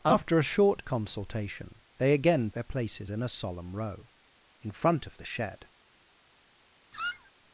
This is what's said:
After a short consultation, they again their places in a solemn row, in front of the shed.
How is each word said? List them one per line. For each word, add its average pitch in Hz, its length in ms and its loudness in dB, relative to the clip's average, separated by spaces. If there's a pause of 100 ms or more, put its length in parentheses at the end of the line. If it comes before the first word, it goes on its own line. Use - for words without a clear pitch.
After 165 360 4
a 151 40 4
short - 400 4
consultation, 107 920 -6 (240)
they 135 140 4
again 143 400 4
their 117 100 -6
places 104 480 -6
in 107 140 -4
a 123 60 -4
solemn 90 460 -6
row, 104 340 -8 (520)
in 107 100 -8
front 165 360 2
of - 100 -18
the 107 80 -16
shed. - 420 -6 (1900)